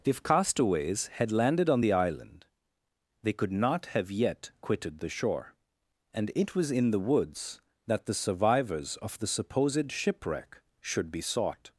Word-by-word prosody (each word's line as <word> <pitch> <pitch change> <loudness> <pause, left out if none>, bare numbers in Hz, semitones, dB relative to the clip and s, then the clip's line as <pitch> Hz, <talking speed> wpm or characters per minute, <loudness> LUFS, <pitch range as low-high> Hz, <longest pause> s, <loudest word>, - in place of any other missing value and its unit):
If 135 -2 0
castaways 110 - +3
had 120 -2 -2
landed 140 +11 +3
on 125 - +5
the 110 -3 +4
island, 90 -4 -1 0.8
they 105 -1 0
could 105 -3 -2
not 125 - +1
have 95 - -2
yet 110 +5 -1
quitted 80 -2 -3
the 85 - -6
shore, - - -3 0.6
and 105 -1 -3
it 195 +1 0
was 165 -6 +1
in 125 -1 +3
the 105 -2 +2
woods 95 - 0 0.3
that - - -1
the - - -2
survivors 105 - +1
of - - -8
the - - -5
supposed 140 +1 0
shipwreck 205 -1 -3 0.2
should 80 - -3
be 85 - -6
sought. - - -2
115 Hz, 160 wpm, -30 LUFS, 95-140 Hz, 0.8 s, on